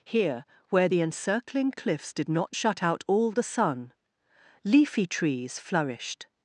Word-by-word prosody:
Here 180 - -1 0.2
where 185 -2 +4
the 180 -2 +2
encircling 235 - -1
cliffs 160 - -4
did 155 0 -4
not 165 +3 -1
shut 205 -5 0
out 170 -1 0
all 220 +3 +3
the 240 +2 0
sun, 125 - -1 0.7
leafy 235 -2 +5
trees 130 -7 -2
flourished. 145 -9 -3
180 Hz, 140 wpm, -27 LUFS, 155-220 Hz, 0.7 s, leafy